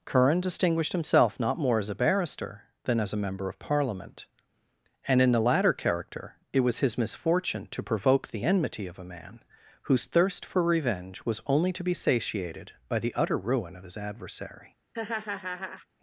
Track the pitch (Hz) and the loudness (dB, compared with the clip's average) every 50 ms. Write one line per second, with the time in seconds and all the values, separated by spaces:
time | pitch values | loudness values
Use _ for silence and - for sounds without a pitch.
0 | _ - - 131 127 135 165 180 180 185 - - - 170 165 165 156 - - 175 | _ 0 2 4 4 4 2 0 0 -2 0 2 2 2 2 0 -2 -2 -2 -4
1 | 156 - - 156 123 107 - - 120 117 127 139 147 127 117 110 101 101 101 104 | 0 4 6 6 6 6 2 0 -2 0 0 0 0 2 2 2 0 -2 -2 0
2 | 120 143 185 202 180 - - - 104 98 101 107 _ _ _ _ _ - 120 117 | 2 2 2 2 0 0 -2 -2 -4 -8 -10 -14 _ _ _ _ _ 0 0 2
3 | 107 104 - 104 101 98 95 95 98 95 92 _ - - 147 147 143 123 101 92 | 2 0 0 -2 -2 -2 -4 -4 -4 -6 -6 _ -4 -2 0 0 0 -2 -4 -6
4 | 87 85 - - - _ _ _ _ _ _ _ _ _ _ _ _ _ _ _ | -8 -12 -14 -18 -18 _ _ _ _ _ _ _ _ _ _ _ _ _ _ _
5 | _ - 131 127 127 127 120 117 110 117 135 175 202 185 143 - - 110 87 87 | _ 2 4 6 6 6 4 4 4 4 2 4 2 2 0 2 0 0 0 0
6 | 87 _ - - - 104 - _ _ _ - 135 123 123 117 - 143 120 - - | -4 _ -12 -12 -12 -12 -16 _ _ _ 0 2 4 4 2 2 2 0 2 0
7 | 117 104 - - - 160 170 180 - - - 110 92 - - - 104 - 110 101 | 0 0 -2 -2 0 0 0 2 0 -2 -6 -6 -8 -6 -8 -8 -2 -2 -4 2
8 | - 131 135 135 - - - 101 101 147 196 190 151 117 - - 101 90 87 - | 4 4 4 4 2 -4 -8 -4 0 0 2 2 0 -2 -4 -6 -8 -8 -8 -10
9 | 90 90 90 87 85 90 110 113 _ _ - _ _ - - _ _ - 135 120 | -12 -12 -12 -12 -14 -16 -18 -18 _ _ -20 _ _ -20 -20 _ _ 2 2 2
10 | - - - 165 180 190 - - - - - 185 170 170 170 165 147 127 101 90 | 2 2 4 4 4 4 0 -4 -4 -2 -2 0 2 2 0 2 0 0 -2 -2
11 | 90 92 101 - - 120 110 - - - 135 151 170 185 175 - 175 180 175 - | -6 -10 -12 -6 -2 -2 -2 -2 0 0 2 2 2 0 -2 -2 -2 0 0 2
12 | - - 131 117 - - - 104 90 85 80 80 90 - - _ _ _ 117 110 | 2 2 2 2 0 -2 -4 -4 -4 -4 -8 -12 -14 -16 -20 _ _ _ -2 -2
13 | 101 120 - 120 147 - 175 113 90 107 135 123 92 85 87 92 98 90 - 110 | -2 -2 0 0 0 0 -2 -4 0 0 -2 -2 -2 -6 -12 -14 -8 -6 -6 -6
14 | 104 104 104 117 92 87 - - - - - - - - _ _ _ _ _ 226 | -6 -8 -8 -10 -6 -4 -4 -4 -4 -6 -12 -16 -20 -20 _ _ _ _ _ -10
15 | 220 - 233 214 208 214 202 196 - 185 180 180 190 160 180 185 - _ _ _ | -6 -6 -6 -6 -6 -8 -10 -8 -8 -10 -8 -8 -10 -12 -12 -18 -20 _ _ _